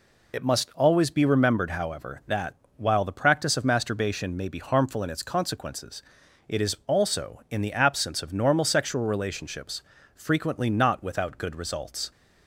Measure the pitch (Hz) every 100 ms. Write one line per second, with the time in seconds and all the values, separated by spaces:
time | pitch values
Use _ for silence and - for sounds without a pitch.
0 | _ _ _ 123 131 123 - - 143 170
1 | 160 147 143 135 127 110 85 85 82 76
2 | - 69 - 104 85 - _ - 107 107
3 | 98 - 147 151 156 - 120 120 - 107
4 | 107 98 95 90 95 - - 131 131 113
5 | 92 80 - 180 180 - 76 67 58 -
6 | _ _ _ _ - 107 104 - - 175
7 | 208 - 57 - _ 110 104 110 139 -
8 | 87 78 82 98 123 156 156 156 - 131
9 | 113 101 98 - 78 - 69 - _ _
10 | _ _ - 160 160 - 123 104 123 -
11 | 95 95 87 - 90 80 85 82 67 -
12 | - _ _ _